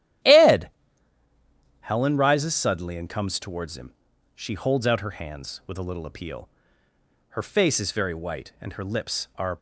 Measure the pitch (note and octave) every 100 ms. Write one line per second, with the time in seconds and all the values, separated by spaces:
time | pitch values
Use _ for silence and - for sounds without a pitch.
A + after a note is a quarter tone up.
0 | _ _ - D4+ D4+ G#2 - _ _ _
1 | _ _ _ _ _ _ _ _ - A2
2 | C#3 D3 C#3 D3 D#3 - A#2 E2+ F2 E2+
3 | E2+ G#2+ G2 - - F2 E2 D#2 B1 _
4 | _ _ _ - - G2 C3+ C3+ A#2 A#2
5 | G2+ - D#2+ D2 C2+ - - F2+ F2+ F2
6 | D#2 - E2+ B1 - _ _ _ _ _
7 | _ _ _ - - - F3+ A2 G2+ -
8 | F#2+ E2 E2+ D2+ - _ G2+ - G2 A2+
9 | - - - - F#2 F2